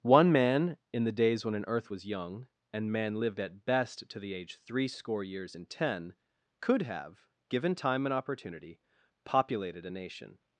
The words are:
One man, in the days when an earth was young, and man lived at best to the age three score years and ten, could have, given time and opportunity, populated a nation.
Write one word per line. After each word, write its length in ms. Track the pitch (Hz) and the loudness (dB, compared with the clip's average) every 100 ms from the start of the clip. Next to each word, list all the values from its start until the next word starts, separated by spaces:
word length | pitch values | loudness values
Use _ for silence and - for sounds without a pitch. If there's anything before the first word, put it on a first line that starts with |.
One 300 | 120 139 175 | 10 8 10
man, 460 | 147 123 135 175 151 _ | 8 6 4 0 -4 _
in 120 | 120 | -2
the 80 | 113 | 0
days 340 | 110 113 113 | 4 2 2
when 80 | 113 | -2
an 100 | 104 101 | -4 -2
earth 240 | 117 - | -2 -4
was 160 | 95 | -10
young, 420 | 98 101 87 101 127 _ _ | -6 -6 -6 -10 -14 _ _
and 200 | 110 107 | -6 -2
man 220 | 110 110 | -2 -2
lived 260 | 107 117 101 | 0 -2 -2
at 240 | 95 98 | -8 -6
best 440 | - 127 123 - - | 0 0 0 -8 -14
to 100 | 107 | -12
the 120 | 101 | -8
age 240 | 92 87 - | -8 -10 -16
three 300 | - 123 131 | -6 -4 -2
score 380 | - - 107 | -6 -4 -4
years 320 | 95 95 90 85 | -4 -8 -10 -12
and 120 | 87 | -16
ten, 460 | - 151 95 85 - _ _ _ _ | -4 -4 -2 -8 -14 _ _ _ _
could 240 | - 254 | 0 0
have, 420 | 135 87 73 92 _ _ _ | 0 -8 -10 -18 _ _ _
given 240 | 127 170 | -2 0
time 320 | - 139 131 139 | 0 0 0 0
and 80 | |
opportunity, 680 | 131 131 135 95 82 80 82 _ _ _ _ | -2 -4 -8 -8 -12 -14 -20 _ _ _ _
populated 600 | - 131 131 113 92 85 90 | 2 2 2 -2 -4 -8 -10
a 40 | |
nation. 480 | 92 90 - - 95 _ | -10 -10 -14 -16 -20 _